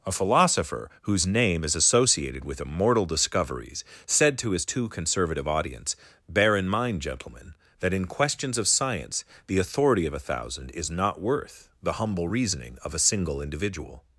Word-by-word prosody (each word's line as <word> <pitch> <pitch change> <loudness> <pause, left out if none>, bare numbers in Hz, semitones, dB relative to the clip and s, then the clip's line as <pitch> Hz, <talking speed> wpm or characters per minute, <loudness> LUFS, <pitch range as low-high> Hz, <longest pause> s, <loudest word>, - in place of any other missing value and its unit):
A - - -6
philosopher - - +2
whose 95 -3 +1
name 95 -5 +2
is 75 +2 +1
associated 80 - +4
with - - -9
immortal 100 - +1
discoveries 80 -6 -1 0.2
said 150 -2 +5
to 120 -2 -2
his 90 -3 -1
too 125 -5 -3
conservative 85 -5 -2
audience, 65 -5 -3 0.3
"Bear 105 +1 +5
in 95 -2 -1
mind, 110 -3 -1
gentlemen, 65 -2 -11 0.3
that 95 0 0
in 95 -1 -2
questions 140 +2 -1
of 110 -5 +1
science - - +1 0.2
the 95 - 0
authority 115 - +2
of 75 - -6
a - - -9
thousand 65 -1 -7
is 85 +2 -5
not 95 +4 -2
worth - - -4
the - - -3
humble 100 -6 -3
reasoning 85 - -3
of - - -9
a - - +2
single 90 -9 +2
individual." 75 +1 -7
95 Hz, 165 wpm, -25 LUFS, 80-110 Hz, 0.3 s, said